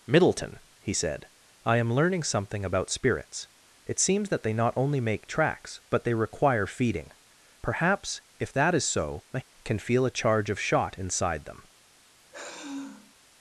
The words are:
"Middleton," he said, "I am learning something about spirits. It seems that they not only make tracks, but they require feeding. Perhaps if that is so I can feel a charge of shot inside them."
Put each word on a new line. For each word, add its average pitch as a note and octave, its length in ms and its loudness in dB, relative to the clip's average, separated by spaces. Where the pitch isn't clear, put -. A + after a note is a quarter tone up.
"Middleton," C#3 520 4
he - 140 -6
said, - 360 -4
"I A#2 120 4
am A#2 160 2
learning E3 300 2
something G2+ 420 -2
about F#2 240 0
spirits. - 580 0
It - 140 -4
seems G3 300 2
that D#3+ 140 -2
they A2 100 0
not A#2 220 2
only C#3 240 0
make A2 280 -2
tracks, - 640 -2
but - 140 2
they A#2+ 100 0
require A2+ 520 2
feeding. F2+ 460 -2
Perhaps - 600 -2
if A#2 140 -6
that D#3+ 220 2
is B2+ 100 2
so D2+ 380 -2
I C3 80 -4
can G#2+ 140 -2
feel B2+ 260 2
a A#2+ 60 0
charge A2 400 2
of G2 80 -2
shot A2+ 400 0
inside F2 460 -2
them." - 240 -18